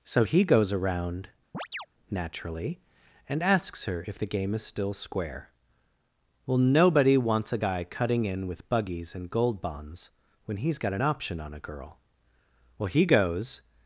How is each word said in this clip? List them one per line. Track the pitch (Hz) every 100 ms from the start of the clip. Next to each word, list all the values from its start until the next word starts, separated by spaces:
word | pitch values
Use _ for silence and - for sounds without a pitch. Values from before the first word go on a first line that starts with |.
So | - 127
he | 110 160
goes | 185 117 101
around, | 98 95 90 87 90 95 _ _ - - - - _ _
naturally, | 90 85 - 85 82 104 175 _ _ _ _ -
and | 143
asks | 175 190 - -
her | - 87 85
if | -
the | 104
game | 101 98
is | 110
still | - - 101
square. | 101 - 98 80 67 - _ _ _ _ _ _ _ _ _ -
Well, | 127
nobody | 127 143 180 151 135 135
wants | 117 110 107
a | 113
guy | 104 90
cutting | 85 - 120 120
in | 107 95 95
with | 87 -
buggies | 117 104 85 85
and | 92 90
gold | 117 120 101
bonds | 87 73 76 87 - _ _ _ -
when | 101
he's | 151 147
got | 104
an | 98
option | 139 147 - 85
on | 76
a | 73
girl. | - 73 69 - _ _ _ _ _ _ _ _
Well, | 104
he | 143
goes | 175 120 90 87 117 - _ _